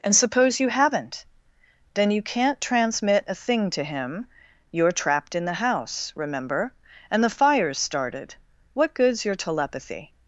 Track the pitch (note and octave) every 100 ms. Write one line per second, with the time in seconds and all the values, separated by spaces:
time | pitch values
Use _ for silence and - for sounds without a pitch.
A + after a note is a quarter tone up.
0 | G3+ G3 B3 B3+ B3+ B3 C4 A#3+ D4 A3
1 | A2+ - - _ _ _ _ _ _ -
2 | G#3 G#3 G#3 A#3+ C4 C#4 - A#3+ A3+ A3
3 | G3+ G3+ - F#3+ - A#3 G3 - D3 C#3+
4 | B2+ E3+ B3+ _ _ _ _ E3 E3 F3+
5 | D3+ C#3+ - F3 F3 F3 A#3+ F#3+ A2+ -
6 | - - D3 C#3 B2+ C#3+ A#3+ _ _ -
7 | - G#3+ A3+ - C#4 C#4+ D#3+ C#3 - C#3+
8 | B2+ C3+ - - _ _ _ B3+ D#4+ -
9 | B3+ A3+ G#3 F#3+ - D#3 C#3 C3+ - E2+
10 | - _